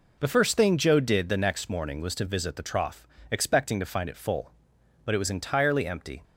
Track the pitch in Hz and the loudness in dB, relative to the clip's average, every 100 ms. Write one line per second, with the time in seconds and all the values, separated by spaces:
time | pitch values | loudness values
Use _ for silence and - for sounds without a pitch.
0 | _ _ 143 240 220 - 208 165 165 151 | _ _ 0 2 2 4 4 4 4 4
1 | 123 101 90 98 98 - - 90 76 71 | 4 2 2 2 2 0 -6 -4 -4 -4
2 | 87 - 95 95 82 - - 98 76 - | -6 -4 -4 -2 -4 -8 -4 -2 -2 -6
3 | _ - - 113 - 143 - 107 90 95 | _ -20 -8 -4 2 2 2 -4 -2 -4
4 | 87 - - 82 - _ _ _ _ _ | -6 -6 -4 -4 -6 _ _ _ _ _
5 | - 107 98 95 - 139 143 143 87 85 | -2 -2 0 -4 -2 0 2 0 -2 -6
6 | - 67 - | -10 -14 -16